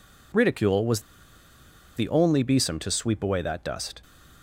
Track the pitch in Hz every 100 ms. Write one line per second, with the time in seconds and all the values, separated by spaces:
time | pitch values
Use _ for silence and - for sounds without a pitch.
0 | _ - - 208 226 - 104 98 117 113
1 | - - - - _ - - - - -
2 | 110 151 170 147 123 131 - 80 - -
3 | 113 107 101 95 82 82 76 62 - -
4 | - - - -